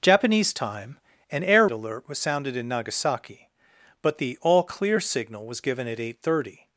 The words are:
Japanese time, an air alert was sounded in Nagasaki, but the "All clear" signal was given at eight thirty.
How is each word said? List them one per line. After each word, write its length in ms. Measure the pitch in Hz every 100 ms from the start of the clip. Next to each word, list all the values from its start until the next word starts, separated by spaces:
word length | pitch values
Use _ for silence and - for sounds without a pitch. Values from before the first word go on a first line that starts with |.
Japanese 500 | - 196 233 214 202
time, 460 | - 113 104 110 143 _ _ _
an 140 | 143
air 240 | 185 208 214
alert 380 | 113 110 113 -
was 100 | 139
sounded 380 | 156 147 139
in 140 | 123 120
Nagasaki, 800 | 123 110 - 156 123 - 101 _ _ _ _ _ _
but 160 | 156 151
the 200 | 131 -
"All 220 | 165 180
clear" 380 | 175 - 196 214
signal 440 | - 135 110 107
was 140 | 110 120
given 300 | 139 127 120
at 100 | 113
eight 220 | 117 117
thirty. 460 | 160 160 110 - _